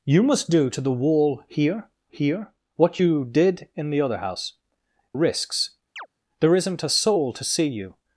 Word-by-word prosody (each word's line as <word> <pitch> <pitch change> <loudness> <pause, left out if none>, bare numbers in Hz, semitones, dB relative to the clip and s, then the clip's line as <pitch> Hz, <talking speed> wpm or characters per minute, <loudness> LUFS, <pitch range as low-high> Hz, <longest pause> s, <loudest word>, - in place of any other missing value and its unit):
You 160 +9 +5
must 265 -8 +2
do 160 -6 +4
to 145 - -5
the 135 0 -1
wall 145 +1 +1
here 160 +8 -2 0.2
here 165 +8 -3 0.3
what 170 +2 +3
you 165 -7 +2
did 175 +9 +1
in 155 -3 -6
the 145 0 0
other 125 -8 -1
house. - - -7 0.6
Risks. - - -1 0.7
There 160 +3 +5
isn't 180 -3 -2
a 155 - -3
soul 155 - +2
to 135 - -11
see 160 +3 +1
you. 100 -9 -9
155 Hz, 170 wpm, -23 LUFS, 140-175 Hz, 0.7 s, You